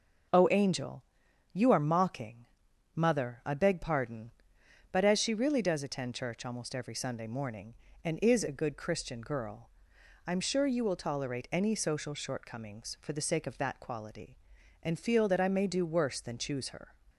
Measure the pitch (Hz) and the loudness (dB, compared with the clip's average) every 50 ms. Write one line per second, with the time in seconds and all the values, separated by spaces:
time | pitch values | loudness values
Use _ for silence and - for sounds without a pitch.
0 | _ _ _ _ _ _ - 180 185 - - 202 208 190 165 - 131 131 131 131 | _ _ _ _ _ _ 8 8 8 8 6 4 4 4 2 0 -4 -8 -10 -14
1 | _ _ _ _ _ _ _ _ _ _ _ 175 226 262 214 160 147 151 165 180 | _ _ _ _ _ _ _ _ _ _ _ 4 6 6 6 6 6 4 4 4
2 | 185 175 - - 117 107 117 117 117 _ _ _ _ _ _ _ _ _ _ 156 | 2 2 0 -8 -12 -12 -14 -20 -20 _ _ _ _ _ _ _ _ _ _ 2
3 | 165 165 156 143 123 120 120 - _ - 147 139 196 196 196 160 - 160 160 139 | 2 2 2 2 -2 -4 -6 -8 _ -4 0 4 4 4 4 2 -2 0 0 0
4 | 127 117 117 110 110 117 _ _ _ _ _ _ _ _ - - - _ - 185 | 0 -2 -6 -12 -12 -14 _ _ _ _ _ _ _ _ -20 -20 -16 _ 0 4
5 | 190 208 214 202 - 233 220 202 247 302 302 254 190 185 160 147 139 131 - - | 6 6 4 4 2 0 0 0 2 2 2 2 2 2 0 0 -2 -6 -6 -6
6 | 127 123 120 - 135 120 113 - - 127 120 123 113 - - 127 120 - 113 - | -6 -6 -6 -6 -6 -8 -8 -8 -8 -8 -8 -8 -8 -8 -8 -8 -8 -8 -8 -6
7 | - 127 120 113 113 110 117 135 143 127 107 101 95 110 120 - - - - - | -6 -6 -6 -6 -8 -6 -4 -4 -4 -4 -6 -10 -14 -14 -18 -20 -20 -20 -20 -8
8 | - 170 156 - - 233 247 220 165 147 135 - 160 151 143 - - - 165 - | -6 -6 -2 2 4 4 4 4 2 -4 -4 -2 -2 -2 -2 -4 -4 -4 -4 -4
9 | - - 131 117 113 - 147 135 113 104 104 117 120 _ _ - - _ _ - | -4 -10 -10 -10 -8 -6 -6 -4 -4 -6 -10 -14 -18 _ _ -20 -20 _ _ -20
10 | - - - - _ - 180 185 180 - - 277 285 285 247 240 240 208 175 - | -20 -20 -20 -12 _ -4 -2 -2 -2 0 0 2 2 2 0 0 0 0 -2 -2
11 | - 165 147 143 139 123 123 123 - - - 170 202 220 220 - - 165 151 147 | -2 -4 -2 -2 -2 -4 -4 -6 -6 -4 -2 0 0 0 0 0 0 -2 -2 -2
12 | - 151 147 - - - 135 - - - - 117 110 104 101 110 - - - _ | -4 -8 -8 -8 -6 -6 -8 -8 -8 -10 -12 -12 -12 -12 -14 -14 -12 -14 -14 _
13 | - - 147 147 - - 170 160 - 139 - - 143 131 - _ - - 123 110 | -10 -6 -6 -4 -2 -2 -2 -2 -2 -6 -6 -4 -4 -4 -4 _ -10 -8 -8 -8
14 | 107 107 - 104 - - 131 - - _ - - - - - _ - 160 165 - | -8 -10 -12 -14 -16 -16 -18 -20 -20 _ -20 -20 -20 -20 -20 _ -4 -4 -4 -2
15 | - - 233 226 220 202 185 180 185 190 190 190 202 190 175 185 180 160 156 170 | 0 2 2 4 4 4 4 4 4 2 2 2 0 0 0 -2 -2 2 2 2
16 | 156 123 - - - 123 120 120 - - 147 135 117 - - - - - _ _ | 2 2 -2 -6 -8 -8 -8 -6 -4 -4 -4 -4 -4 -8 -10 -12 -18 -20 _ _
17 | _ - _ | _ -20 _